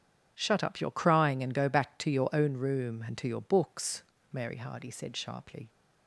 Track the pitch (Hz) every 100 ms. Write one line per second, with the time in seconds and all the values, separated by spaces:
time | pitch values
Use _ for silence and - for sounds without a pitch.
0 | _ _ _ - - 208 - - - -
1 | 175 160 151 131 127 131 139 143 135 _
2 | 156 135 131 151 151 127 135 135 123 113
3 | 113 117 127 113 107 190 151 - - -
4 | _ _ _ 139 117 123 123 120 120 -
5 | - - - 120 - - 117 _ _ _